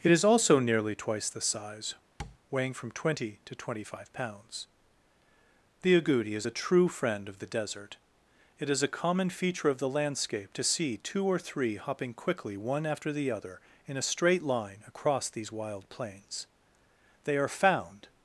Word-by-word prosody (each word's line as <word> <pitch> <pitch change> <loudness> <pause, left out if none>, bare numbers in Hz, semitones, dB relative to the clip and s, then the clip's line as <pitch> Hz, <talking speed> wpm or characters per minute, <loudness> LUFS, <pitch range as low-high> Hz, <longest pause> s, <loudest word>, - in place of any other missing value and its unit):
It 170 - +7
is 170 -1 +8
also 225 -7 +8
nearly 110 -4 +2
twice 105 -1 -2
the - - -11
size, 110 -1 -1 0.5
weighing 130 -1 -1
from 120 -1 -9
twenty 120 -9 -2
to - - -12
twenty 110 -5 -7
five - - -13
pounds. 115 -3 -8 1.2
The 180 -1 +8
Agouti 125 -10 +2
is 105 +3 -3
a 120 - -2
true 180 +9 +5
friend 105 -11 -2
of 100 -1 -13
the - - -10
desert; 105 -3 -5 0.6
it 150 - -5
is 140 -1 +3
a 140 - +1
common 180 +2 +1
feature 180 -3 -1
of 135 -3 +3
the 135 - 0
landscape 135 -8 -2
to - - -4
see 150 -11 +3
two 195 - -3
or 190 -2 +3
three 135 -10 -2
hopping 125 +2 -6
quickly 115 - -4
one 135 +10 -2
after 150 0 -2
the 145 -2 -2
other 95 -4 -6 0.3
in 140 -2 -7
a 130 - +1
straight 175 0 +4
line 110 -7 -3
across 145 -4 0
these 110 -2 -8
wild 105 -3 -8
plains. 100 -6 -9 0.8
They 145 -1 +1
are 140 -1 +2
found 170 - +2
130 Hz, 175 wpm, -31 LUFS, 105-155 Hz, 1.2 s, is